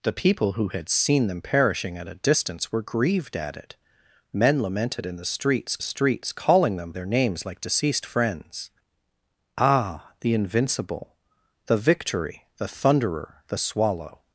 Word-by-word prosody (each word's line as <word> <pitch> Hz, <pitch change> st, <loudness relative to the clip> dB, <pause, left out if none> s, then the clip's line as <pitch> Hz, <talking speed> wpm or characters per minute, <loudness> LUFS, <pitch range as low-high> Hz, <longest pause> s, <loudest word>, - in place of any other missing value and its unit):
The -, -, 0 dB
people 180 Hz, -, +2 dB
who 105 Hz, -1 st, -2 dB
had 90 Hz, -2 st, -7 dB
seen 140 Hz, -1 st, +4 dB
them 90 Hz, -3 st, -6 dB
perishing 115 Hz, -9 st, +1 dB
at 85 Hz, -, -10 dB
a 95 Hz, -, -11 dB
distance 95 Hz, -, +1 dB
were 115 Hz, -, -1 dB
grieved 135 Hz, -, -1 dB
at 75 Hz, -4 st, -6 dB
it; -, -, -16 dB, 0.6 s
men 125 Hz, +8 st, +4 dB
lamented 105 Hz, -1 st, -3 dB
in 90 Hz, -1 st, -7 dB
the 90 Hz, -, -13 dB
streets 130 Hz, +6 st, 0 dB
streets, 135 Hz, -4 st, -1 dB
calling 170 Hz, -, +4 dB
them 85 Hz, -1 st, -9 dB
their 90 Hz, +1 st, -8 dB
names 115 Hz, -4 st, 0 dB
like -, -, -10 dB
deceased 150 Hz, -1 st, +1 dB
friends: 115 Hz, -9 st, -3 dB, 0.9 s
"Ah! 120 Hz, -, +2 dB
the 115 Hz, -, +1 dB
Invincible! 115 Hz, +4 st, -1 dB, 0.5 s
the 115 Hz, -, +4 dB
Victory! 160 Hz, +11 st, 0 dB
the -, -, -4 dB
Thunderer! 120 Hz, -, 0 dB
the -, -, -4 dB
Swallow!" 100 Hz, -8 st, -1 dB
110 Hz, 150 wpm, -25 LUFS, 90-135 Hz, 0.9 s, seen